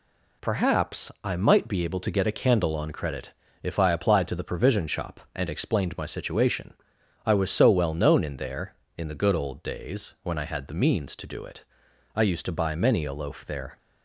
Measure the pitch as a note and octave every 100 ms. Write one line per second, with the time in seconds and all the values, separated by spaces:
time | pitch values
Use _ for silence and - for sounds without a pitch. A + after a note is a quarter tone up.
0 | _ _ _ _ - A2 B3+ A2+ E2+ -
1 | - - G2+ F2 G#2+ G3+ - F#2 E2+ F2+
2 | - F#2 F#2+ - B2+ A#2 E2+ D#2 D#2 D2+
3 | E2 C#2 - _ _ _ F2+ - F#2 E2+
4 | - G2+ F2 E2+ - F2 B2 A2 D#2+ -
5 | A#1+ - - - F2 D2+ - G#2 F#2 D#2+
6 | D#2 - - F2 B2+ - - - _ _
7 | _ _ - G#2 F#2+ - B2+ F#2 E2+ E2
8 | A#2 D#3 D2+ C2+ C2 C2+ - _ _ -
9 | D#2+ D2 G2+ F2 C#2+ C#2 - B1 B1 G2+
10 | - _ F2+ D#2 D2 D2+ C#2 D#2+ C#3 G2+
11 | C#2+ - - A#1 G1+ - _ _ _ _
12 | _ - A2 F2 - E2 D#2+ D#2 A#2 G2+
13 | C#2+ C#2+ D2 - - C#2+ C2 - _ _